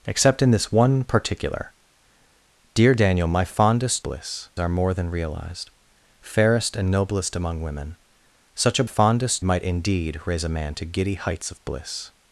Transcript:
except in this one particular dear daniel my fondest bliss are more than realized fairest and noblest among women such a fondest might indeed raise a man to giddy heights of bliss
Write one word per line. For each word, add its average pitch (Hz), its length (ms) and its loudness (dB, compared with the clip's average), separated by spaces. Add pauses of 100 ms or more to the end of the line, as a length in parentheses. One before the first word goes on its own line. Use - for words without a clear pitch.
except - 340 2
in 127 100 6
this 107 200 2
one 127 320 4
particular - 680 -4 (1000)
dear 123 220 6
daniel 92 320 4
my 90 180 2
fondest 117 560 2
bliss - 560 -10
are 87 100 -2
more 90 260 0
than 87 160 -2
realized 82 600 -8 (500)
fairest 113 560 2
and 95 140 0
noblest 98 440 0
among 85 260 -4
women 76 360 -8 (580)
such - 240 0
a 127 60 2
fondest 113 600 2
might 90 180 2
indeed 87 640 -2
raise 85 200 -2
a 85 40 -2
man 78 260 -4
to - 100 -8
giddy 95 300 -2
heights - 360 -6
of - 140 -20
bliss - 480 -10 (200)